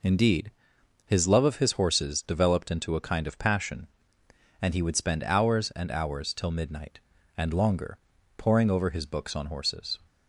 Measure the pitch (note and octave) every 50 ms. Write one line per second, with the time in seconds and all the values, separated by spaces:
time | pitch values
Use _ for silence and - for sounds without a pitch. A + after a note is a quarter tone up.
0 | - F#2+ F#2+ F#2 A#2 A#2 F2+ D2+ - - _ _ _ _ _ _ _ _ _ _
1 | _ _ G#2 F#2 E2+ F#2 G2 A#2+ C3+ D3 B2+ - C3+ A#2 - - F#2+ E2+ - -
2 | D2+ C#2+ C#2+ - - - F2 D#2 F2+ F2+ F2 F2 - - E2+ D#2+ - - D#2+ D#2+
3 | - - E2+ E2 D#2 D2 - _ - A2 G#2 G2 - - - B1+ - - _ _
4 | _ _ _ _ _ _ _ _ _ _ _ _ - F2+ E2 F#2 E2+ E2+ E2 -
5 | - F2 E2 D#2 B1 A#1 F2+ G2+ A2+ A#2 A2+ A2 G#2+ - - - F2 D#2 - D#2
6 | D#2+ D2+ D2 C#2 D2 - - - - F2 E2 E2 D#2+ D2 D2 D2 D2+ - _ -
7 | _ _ _ _ _ _ _ - E2 E2 D#2+ F2+ G#2+ A2 F#2+ - - - - _
8 | _ _ _ _ _ _ _ - - A2+ A2 A2+ A2+ G#2+ F#2+ F2+ F#2 F2+ D2+ E2+
9 | D2 - - D2+ - - - D#2 C#2+ D2 D#2 C#2 C#2+ - - - - - - -
10 | - _ _ _ _